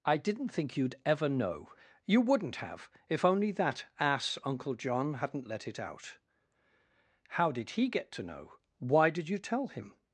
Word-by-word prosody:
"I 150 +1 +4
didn't 210 - -2
think 145 - -4
you'd 130 -2 0
ever 150 -1 +3
know. 130 -3 -2 0.4
You 225 +5 +7
wouldn't 275 +3 +2
have - - -10 0.2
if 160 0 -1
only 195 +3 +5
that 195 -1 -1
ass 140 -2 +2
Uncle 135 0 -3
John 130 +5 -1
hadn't 140 -1 -5
let 110 -1 -8
it - - -8
out." - - -10 1.1
"How 170 -2 +3
did 120 -4 -6
he 245 +4 +2
get 250 - -3
to - - -7
know? - - -13 0.2
Why 155 +6 +6
did 165 -1 -5
you 205 +2 -1
tell 235 +6 -2
him?" - - -13
155 Hz, 180 wpm, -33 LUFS, 135-200 Hz, 1.1 s, You